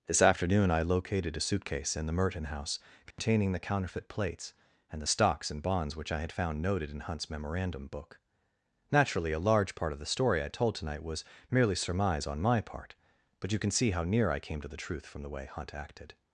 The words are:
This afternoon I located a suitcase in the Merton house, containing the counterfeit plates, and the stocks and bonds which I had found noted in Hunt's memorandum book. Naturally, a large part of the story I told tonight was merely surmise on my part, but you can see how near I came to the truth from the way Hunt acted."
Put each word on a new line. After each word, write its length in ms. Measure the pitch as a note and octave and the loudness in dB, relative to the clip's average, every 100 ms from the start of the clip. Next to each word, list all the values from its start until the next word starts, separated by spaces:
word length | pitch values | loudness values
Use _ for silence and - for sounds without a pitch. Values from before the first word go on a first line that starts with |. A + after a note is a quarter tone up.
| - | 0
This 140 | E2 | 8
afternoon 500 | F#2+ F#2 F2 G2+ F#2+ | 8 8 4 6 6
I 100 | E2 | 4
located 560 | E2+ F2+ - G2 F2 D2+ | 4 2 2 -2 -2 -4
a 40 | |
suitcase 540 | - G2+ - C#2+ - | -2 -2 -2 -4 -4
in 120 | D#2+ D#2 | -4 -2
the 60 | |
Merton 320 | E2+ F#2+ F2+ | 2 0 0
house, 340 | D2 D2 C#2+ - - - | -6 -6 -6 -8 -10 -20
containing 460 | - - A2+ A2 G2 | -20 -4 2 4 4
the 80 | F2+ | 0
counterfeit 480 | - G2+ F2+ - - | -2 -2 -2 -6 -8
plates, 480 | - F#2+ D#2+ - _ _ _ _ | -4 -4 -4 -14 _ _ _ _
and 80 | D#2 | -6
the 80 | |
stocks 460 | D2 - G#2 D2+ - | -4 4 4 2 -6
and 100 | D2+ | -4
bonds 340 | E2 F#2 D2+ | 0 0 -2
which 160 | D2+ D2+ | -6 -4
I 100 | D#2+ | -4
had 100 | E2 | -4
found 300 | - E2+ D2+ | -2 -2 0
noted 280 | F2+ F#2+ D2 | 0 -2 -4
in 120 | D2 | -8
Hunt's 280 | - D#2 - | -8 -8 -6
memorandum 580 | D2+ D2+ F2 F#2 C#2 C#2 | -8 -4 -2 -2 -4 -8
book. 340 | C#2+ - - _ _ _ _ _ _ _ | -10 -12 -20 _ _ _ _ _ _ _
Naturally, 420 | C#3+ C3+ G2 E2 | 2 2 0 0
a 60 | D#2 | 0
large 360 | G2 A2 F#2+ | 4 4 2
part 160 | - E2 | -2 -4
of 80 | C#2+ | -4
the 60 | |
story 360 | D2 - C3 E2+ | -6 0 2 2
I 60 | D2 | 0
told 280 | - A#2 | 0 -2
tonight 280 | - D#2 D2+ | 0 -6 -6
was 220 | D#2+ D#2+ - - _ | -6 -8 -10 -20 _
merely 240 | B2 A#2 | 2 2
surmise 500 | F2+ - F2+ G2+ D#2 | 2 0 2 2 0
on 160 | C#2+ D2 | -2 0
my 200 | G#2 A#2 | 2 2
part, 340 | - A#1+ - - _ _ _ _ | 0 -12 -14 -20 _ _ _ _
but 100 | F#2+ | -2
you 80 | G#2+ | 0
can 120 | G#2 | 0
see 200 | - A#2+ | 2 2
how 120 | F2 | 2
near 280 | E2 A2+ G2+ | 2 2 2
I 80 | C#2+ | 0
came 220 | - D#2 | -4 -6
to 80 | C#2+ | -6
the 80 | D2+ | -10
truth 280 | - D#2 | -6 -8
from 160 | - D2+ | -8 -10
the 80 | C#2+ | -8
way 160 | C#2+ | -8
Hunt 280 | C2+ - C#2 | -8 -10 -10
acted." 400 | D2 C#2+ - - - _ | -10 -12 -14 -20 -20 _